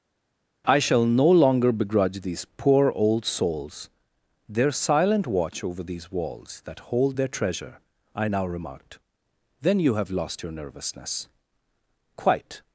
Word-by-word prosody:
"I 145 - +6
shall 120 -4 +3
no 130 +7 +5
longer 130 -8 +6
begrudge 100 -3 0
these 90 -3 -6
poor 140 0 +5
old 110 +1 +1
souls - - -3 0.6
their 125 +7 +1
silent 180 +10 +2
watch 90 -4 -2
over 90 +1 -6
these 85 -1 -10
walls - - -8
that - - -14
hold 130 +2 0
their 135 -1 0
treasure," - - -5 0.3
I 110 0 -2
now 100 -2 -1
remarked. 85 -6 -10 0.6
"Then 185 +7 +2
you 140 -8 +3
have 105 -3 -3
lost 90 -5 -5
your 85 -2 -9
nervousness?" 75 -5 -6 0.9
"Quite." - - -1
110 Hz, 135 wpm, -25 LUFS, 90-135 Hz, 0.9 s, I